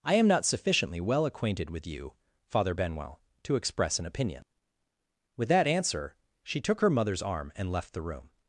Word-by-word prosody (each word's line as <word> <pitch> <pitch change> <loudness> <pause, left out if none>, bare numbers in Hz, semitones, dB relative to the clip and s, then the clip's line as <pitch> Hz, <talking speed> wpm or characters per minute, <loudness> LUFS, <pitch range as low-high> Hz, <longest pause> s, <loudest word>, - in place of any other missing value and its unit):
"I 165 +7 +4
am 220 +1 +7
not 185 -4 +5
sufficiently 170 - +2
well 130 - +2
acquainted 105 - -3
with 80 -2 -9
you, 75 -4 -10 0.3
Father 95 -3 +1
Benwell, 80 -7 -5 0.2
to - - +1
express - - 0
an - - -7
opinion." - - -5 0.9
With 115 - -3
that 180 -3 +6
answer, 180 +4 0 0.3
she - - -4
took 210 +1 0
her 210 -2 +6
mother's 105 - +1
arm 80 -8 -5
and 95 -3 -5
left 90 -1 -5
the - - -6
room. 80 -6 -10
100 Hz, 185 wpm, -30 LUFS, -, 0.9 s, am